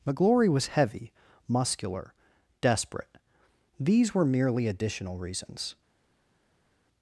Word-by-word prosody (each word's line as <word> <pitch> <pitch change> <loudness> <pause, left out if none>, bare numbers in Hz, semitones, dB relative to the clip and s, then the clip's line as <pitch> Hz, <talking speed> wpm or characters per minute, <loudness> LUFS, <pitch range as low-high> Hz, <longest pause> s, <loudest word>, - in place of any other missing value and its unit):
McGlory 200 - +4
was 135 -6 +2
heavy, 135 -6 -1 0.4
muscular, 125 0 -2 0.5
desperate, - - 0 0.7
these 210 - +3
were 185 -4 +3
merely 130 -3 +1
additional 100 -3 -5
reasons. 90 +1 -7
130 Hz, 85 wpm, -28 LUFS, 110-175 Hz, 0.7 s, McGlory